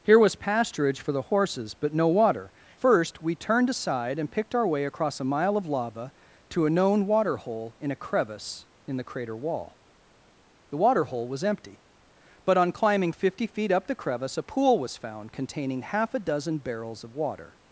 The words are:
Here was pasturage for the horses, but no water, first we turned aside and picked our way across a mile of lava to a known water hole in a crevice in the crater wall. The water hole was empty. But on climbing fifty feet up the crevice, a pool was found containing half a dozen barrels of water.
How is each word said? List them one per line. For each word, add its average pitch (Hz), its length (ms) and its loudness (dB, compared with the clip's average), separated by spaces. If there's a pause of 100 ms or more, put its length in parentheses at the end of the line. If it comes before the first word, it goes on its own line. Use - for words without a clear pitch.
Here 220 160 10
was 208 160 6
pasturage 180 600 0
for - 140 -4
the 135 120 -2
horses, 170 520 -2
but 147 180 -2
no 160 140 4
water, 165 440 2 (220)
first 196 480 2
we 160 140 -2
turned 247 340 0
aside 135 480 -2
and 151 140 -4
picked - 240 -4
our 240 100 2
way 143 180 0
across 131 360 -4
a 135 100 -2
mile 175 260 0
of 190 120 -4
lava 120 440 -6 (380)
to 165 160 0
a 151 40 2
known 190 360 2
water 208 300 2
hole 113 440 -10
in 143 120 -4
a 131 40 -4
crevice - 720 -4 (220)
in 139 80 -4
the 127 80 -6
crater 117 320 -8
wall. 120 420 -8 (920)
The 143 80 -6
water 208 260 4
hole 120 240 -4
was 135 160 -6
empty. 185 380 -4 (600)
But 185 140 4
on 180 140 4
climbing 196 400 2
fifty 196 340 0
feet 214 240 -4
up 185 160 2
the 269 100 -4
crevice, 131 420 -4
a 156 40 -4
pool 262 380 2
was 123 160 -6
found 110 360 -12
containing 131 500 -6
half 214 320 -2
a 175 60 -2
dozen 156 380 -2
barrels 113 460 -8
of 113 100 -18
water. 107 440 -6 (140)